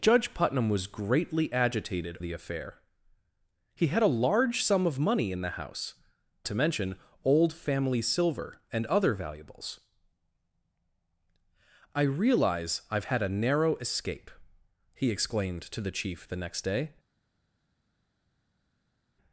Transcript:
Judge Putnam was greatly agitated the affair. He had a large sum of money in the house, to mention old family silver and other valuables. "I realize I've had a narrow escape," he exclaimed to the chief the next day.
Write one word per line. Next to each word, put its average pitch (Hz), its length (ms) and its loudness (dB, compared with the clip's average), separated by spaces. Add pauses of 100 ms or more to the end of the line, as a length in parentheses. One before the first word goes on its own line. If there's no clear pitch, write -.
Judge 233 320 4
Putnam 131 340 2
was 98 200 2
greatly 135 640 0
agitated 107 640 -2
the 87 140 -4
affair. 80 460 -8 (960)
He 170 120 2
had 170 140 0
a - 60 4
large 175 560 2
sum 185 240 2
of 139 100 0
money 151 340 2
in 90 100 -4
the 90 100 -2
house, - 440 -8 (500)
to 101 100 -4
mention 113 420 0 (260)
old 156 300 4
family 135 480 0
silver 127 600 -2 (100)
and 117 160 -2
other 175 260 2
valuables. 78 680 -10 (2250)
"I 143 80 0
realize 139 880 2
I've 107 160 -2
had 120 180 0
a 98 60 2
narrow 135 480 2
escape," - 560 -6 (640)
he 131 140 2
exclaimed 95 540 -2
to - 180 -10
the 98 100 -2
chief - 340 -6
the 90 120 -6
next 85 240 -6
day. 120 320 -2 (2500)